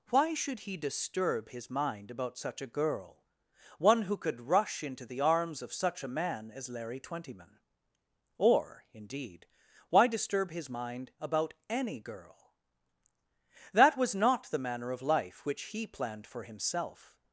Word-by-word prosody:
Why 285 Hz, +6 st, +5 dB
should 275 Hz, -6 st, -2 dB
he 195 Hz, -2 st, -6 dB
disturb 145 Hz, -, -1 dB
his 120 Hz, -2 st, -11 dB
mind 125 Hz, -6 st, -3 dB
about 125 Hz, 0 st, -5 dB
such -, -, -6 dB
a 135 Hz, -, -6 dB
girl, 150 Hz, +5 st, -3 dB, 0.5 s
one 220 Hz, +6 st, +7 dB
who 205 Hz, +1 st, -2 dB
could 155 Hz, -9 st, -4 dB
rush 180 Hz, -, +2 dB
into 130 Hz, -3 st, -7 dB
the 125 Hz, +3 st, -6 dB
arms 165 Hz, 0 st, +3 dB
of -, -, -10 dB
such 180 Hz, -2 st, -1 dB
a 135 Hz, -, -6 dB
man 125 Hz, -8 st, -3 dB
as 130 Hz, +1 st, -8 dB
Larry 120 Hz, +1 st, -7 dB
Twentyman? 165 Hz, -, -11 dB, 0.8 s
Or, -, -, +4 dB
indeed, 110 Hz, -, -10 dB, 0.4 s
why 195 Hz, +7 st, +9 dB
disturb 200 Hz, -5 st, -1 dB
his 165 Hz, -4 st, -7 dB
mind 120 Hz, +1 st, -7 dB
about 155 Hz, +1 st, 0 dB, 0.2 s
any 240 Hz, +1 st, -2 dB
girl? -, -, -15 dB, 1.2 s
That 295 Hz, -2 st, +9 dB
was 255 Hz, -5 st, +2 dB
not 235 Hz, +5 st, +3 dB
the -, -, -1 dB
manner 120 Hz, -1 st, -4 dB
of 130 Hz, 0 st, -5 dB
life 130 Hz, -10 st, 0 dB
which 145 Hz, -1 st, -3 dB
he 220 Hz, +1 st, -5 dB
planned 110 Hz, -, -7 dB
for 120 Hz, 0 st, -10 dB
himself. 110 Hz, -3 st, -4 dB
145 Hz, 155 wpm, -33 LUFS, 120-190 Hz, 1.2 s, why